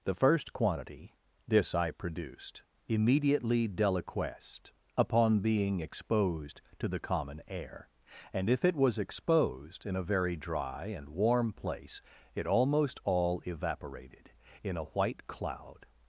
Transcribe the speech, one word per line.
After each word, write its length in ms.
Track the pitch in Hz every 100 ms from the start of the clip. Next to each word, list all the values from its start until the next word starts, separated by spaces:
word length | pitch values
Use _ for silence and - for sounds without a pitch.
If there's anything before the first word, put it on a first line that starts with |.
The 120 | -
first 400 | 92 131 160 -
quantity 600 | - 110 78 - 71 80 _ _ _ -
this 280 | 107 90
I 180 | 87 85
produced 680 | - 87 82 71 - - - _ _ -
immediately 800 | 110 110 143 143 139 117 120 113
deliquesced, 1040 | 90 104 92 - 107 76 58 - - - _ _ -
upon 440 | 120 117 113 107
being 400 | 107 110 101 95
exposed 840 | 80 - - 110 95 80 73 - _ -
to 100 | 104
the 120 | 87
common 420 | - 87 71 80 -
air; 420 | 95 76 - - _ _ - -
and 160 | 101 95
if 160 | 123
it 120 | 175 165
was 220 | 135 110
exposed 880 | 95 - - 160 104 65 76 - 107
in 100 | 92
a 60 |
very 340 | 87 98 90 85
dry 500 | 85 78 67 69 90
and 240 | 87 71
warm 420 | 78 110 123 117
place, 500 | - 95 - - - - - -
it 120 | - 85
almost 540 | 101 135 147 147 -
all 380 | - 90 87 90 -
evaporated, 880 | 80 82 78 73 65 69 - - _ - -
in 140 | 98 85
a 60 |
white 440 | 78 98 101 131 -
cloud. 580 | - 80 65 - - - _